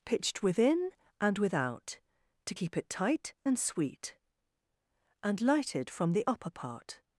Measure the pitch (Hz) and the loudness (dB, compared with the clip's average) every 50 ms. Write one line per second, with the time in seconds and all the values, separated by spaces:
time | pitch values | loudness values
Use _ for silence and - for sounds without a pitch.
0 | _ - 240 - - - - - - 190 170 - 226 269 320 349 359 370 - _ | _ -2 -2 0 0 -4 -4 0 0 2 4 4 4 4 4 2 0 -4 -6 _
1 | _ _ _ _ 208 208 196 202 208 190 170 151 131 123 120 - _ - - - | _ _ _ _ 0 0 2 2 0 2 2 0 0 0 -4 -6 _ -14 -14 -14
2 | _ _ _ _ _ _ _ _ _ - 185 - 185 165 - 170 - _ - - | _ _ _ _ _ _ _ _ _ -10 -6 -4 -6 -2 -2 -4 -6 _ -4 0
3 | 185 220 311 - - - - _ _ 277 254 - - - - 180 151 131 127 _ | 2 2 2 0 -2 -10 -16 _ _ 0 0 2 0 -2 0 0 -2 -2 -2 _
4 | - - - _ _ _ _ _ _ _ _ _ _ _ _ _ _ _ _ _ | -14 -16 -16 _ _ _ _ _ _ _ _ _ _ _ _ _ _ _ _ _
5 | _ _ _ _ - 208 202 190 233 254 294 311 262 - - 143 127 - - - | _ _ _ _ -2 -2 0 2 2 4 4 4 2 0 -4 -4 -4 -4 -2 0
6 | 180 170 170 208 - - 240 - - 170 _ - - 127 117 113 - - - - | 2 2 4 2 2 0 -2 -2 -6 -10 _ -8 -10 -8 -10 -10 -14 -16 -20 -20
7 | _ _ _ | _ _ _